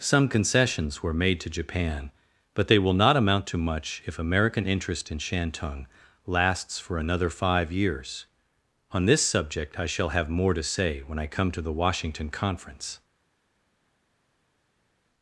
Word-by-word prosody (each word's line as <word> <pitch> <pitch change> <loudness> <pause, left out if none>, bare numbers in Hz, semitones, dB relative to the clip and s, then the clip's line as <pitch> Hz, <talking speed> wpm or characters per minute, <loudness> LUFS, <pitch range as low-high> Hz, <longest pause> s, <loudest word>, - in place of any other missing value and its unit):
Some 140 -2 +5
concessions 105 - +2
were 85 -3 -2
made 90 +1 +2
to - - -8
Japan, 80 -3 -4 0.5
but - - 0
they 110 -2 +9
will 95 -1 +2
not 110 +10 +7
amount 100 -7 +3
to - - -4
much 80 -2 -4
if - - -8
American 100 +6 +1
interest 95 -4 -3
in 75 - -6
Shantung 80 -4 -5 0.4
lasts 90 0 +1
for 85 - -6
another 85 +2 -1
five 90 -1 0
years. 95 +1 -3 0.7
On - - +1
this - - +7
subject, 75 - 0
I - - -3
shall - - -1
have 85 -1 -1
more 90 +2 +2
to 80 - -4
say 75 -8 -1
when 75 +1 -7
I 75 - -4
come 95 +2 -1
to 85 - -6
the 80 -1 -5
Washington 80 -2 -2
Conference. 95 0 -6
90 Hz, 155 wpm, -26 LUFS, 80-95 Hz, 0.7 s, they